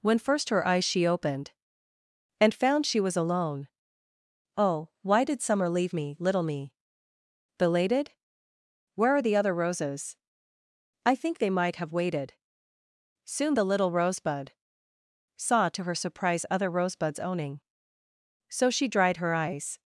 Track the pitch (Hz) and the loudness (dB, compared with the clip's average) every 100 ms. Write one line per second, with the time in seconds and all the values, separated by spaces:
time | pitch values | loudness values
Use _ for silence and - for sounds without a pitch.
0 | 208 226 - 294 - 202 185 180 180 190 | 2 0 2 -2 2 0 2 0 0 0
1 | 170 175 147 139 139 _ _ _ _ _ | 2 0 -2 -4 -10 _ _ _ _ _
2 | _ _ _ _ 214 - 254 294 294 226 | _ _ _ _ 2 4 2 2 0 0
3 | 190 175 165 180 165 143 139 _ _ _ | 0 0 0 0 -2 -6 -10 _ _ _
4 | _ _ _ _ _ - 202 160 165 _ | _ _ _ _ _ 0 2 2 -6 _
5 | 190 208 269 269 - 202 175 175 180 170 | 2 2 2 -2 0 0 2 0 0 -2
6 | 147 147 175 190 160 143 139 _ _ _ | -6 -2 0 0 -2 -4 -8 _ _ _
7 | _ _ _ _ _ - 175 175 190 254 | _ _ _ _ _ 0 2 2 2 0
8 | 294 _ _ _ _ _ _ _ _ - | -2 _ _ _ _ _ _ _ _ 0
9 | 240 285 233 208 202 175 170 180 147 143 | 2 2 2 2 2 0 -2 -2 -4 -4
10 | - - _ _ _ _ _ _ _ _ | -12 -16 _ _ _ _ _ _ _ _
11 | - 262 330 330 208 185 175 - 165 170 | -2 0 -4 -2 0 0 -2 -4 -4 -2
12 | 175 160 135 _ _ _ _ _ _ _ | -2 -4 -8 _ _ _ _ _ _ _
13 | _ _ - - 294 262 190 196 185 175 | _ _ -14 -4 0 2 2 2 2 2
14 | 175 185 170 143 135 _ _ _ _ _ | 0 -2 -4 -6 -8 _ _ _ _ _
15 | _ _ _ - - 240 175 - 180 170 | _ _ _ -10 0 2 2 -2 -6 -4
16 | 175 - 180 170 - 185 190 180 180 - | -6 -4 -2 -2 -2 -2 0 0 -2 -2
17 | 156 147 180 180 143 143 _ _ _ _ | -4 -4 -6 -4 -6 -10 _ _ _ _
18 | _ _ _ _ _ - 254 - 262 208 | _ _ _ _ _ 0 0 2 0 2
19 | 180 170 170 165 160 143 - - _ | 2 2 0 0 -2 -6 -10 -14 _